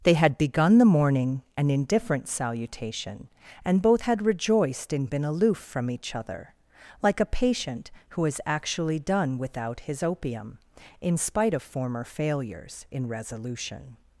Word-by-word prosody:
They 175 - +8
had 155 -5 +4
begun 155 - +6
the 245 - +10
morning 135 - +4
an 145 +1 +1
indifferent 140 - 0
salutation, 115 -2 -6 0.3
and 185 +1 +3
both 225 +2 +6
had 230 -3 0
rejoiced 205 - +1
in 140 -2 -1
been 145 +2 -3
aloof 175 +7 +2
from 125 -2 -5
each 120 - -7
other, 115 -1 -10 0.5
like 205 +1 +3
a 215 - +4
patient 230 - -2 0.2
who 170 - -3
has 150 -3 -1
actually 155 +1 -1
done 150 -4 -1
without 125 -2 -7
his 145 -3 -7
opium, 135 -11 -5 0.4
in 175 -1 +1
spite 215 +7 +1
of - - -1
former 125 -3 -6
failures 135 - -5
in 130 -3 -5
resolution. 115 +2 -9
145 Hz, 150 wpm, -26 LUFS, 125-180 Hz, 0.5 s, the